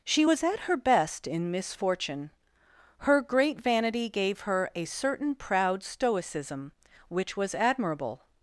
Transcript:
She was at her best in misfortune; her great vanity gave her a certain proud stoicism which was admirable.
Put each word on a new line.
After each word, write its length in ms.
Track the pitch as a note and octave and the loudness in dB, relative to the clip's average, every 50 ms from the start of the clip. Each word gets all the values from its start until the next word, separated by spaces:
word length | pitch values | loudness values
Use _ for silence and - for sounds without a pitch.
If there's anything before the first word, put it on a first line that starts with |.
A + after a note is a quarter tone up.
| _ | _
She 220 | - - D#4 | 0 2 4
was 200 | D#4 D#4 D#4+ - | 6 4 4 4
at 180 | - E4+ G4+ A#4 | 2 0 0 -2
her 160 | - - F4+ | 0 -2 -2
best 500 | C4+ - C4 B3 F#3+ D#3 D#3 - - - | 0 4 4 6 6 4 2 -4 -10 -8
in 240 | C3 D3+ E3 F3 F3 | -4 -4 -2 -2 -2
misfortune; 800 | F3 F#3 F3+ - - - G3+ F#3 F#3 F3+ - - C#3+ C#3+ C#3+ D3+ _ _ _ _ _ _ _ _ _ - - _ _ _ | -2 -4 -4 -6 -8 -2 0 0 0 0 -4 -8 -6 -8 -10 -12 _ _ _ _ _ _ _ _ _ -20 -20 _ _ _
her 220 | - C#4 C#4+ C#4+ | 2 4 4 4
great 400 | - - B3 B3+ C#4 D#4 C4+ E3 | 4 2 2 2 2 2 0 -2
vanity 480 | - B3 A#3 A3+ A3+ A3+ A3 A#3+ A#3 A3+ | 0 0 2 2 2 0 -2 -2 -4 -2
gave 320 | - G#3 G3 F#3+ G3+ - | -2 0 0 0 -2 -4
her 300 | - G#3 F#3+ F#3 F#3 - - | -4 -2 0 0 0 -2 -4
a 100 | F3 E3+ | -6 -6
certain 500 | - - - - C4+ C#4 - D4 D4 C#4 | -6 -6 -2 -2 -2 -2 0 -2 -4 -4
proud 480 | _ - - G3+ F#3 F#3+ F#3 F#3 F#3+ | _ -4 0 2 2 2 2 0 -2
stoicism 880 | - - - _ - A#3+ A3 F#3 E3+ - - D#3 C#3+ - D3 C3+ C#3 C#3+ _ _ _ _ - - - _ | -6 -12 -6 _ 0 2 2 0 -2 -4 -8 -8 -6 -6 -8 -10 -10 -12 _ _ _ _ -20 -20 -16 _
which 280 | E3+ F3+ F#3+ - - | -4 -4 -4 -2 -2
was 180 | G3+ G3 F#3+ - | -4 -4 -2 0
admirable. 680 | - G#3+ A#3+ C4 B3+ A3 E3+ D#3 D3 C#3 A#2 A2+ - _ _ _ _ | 2 2 2 2 2 0 -2 -2 -2 -4 -6 -6 -8 _ _ _ _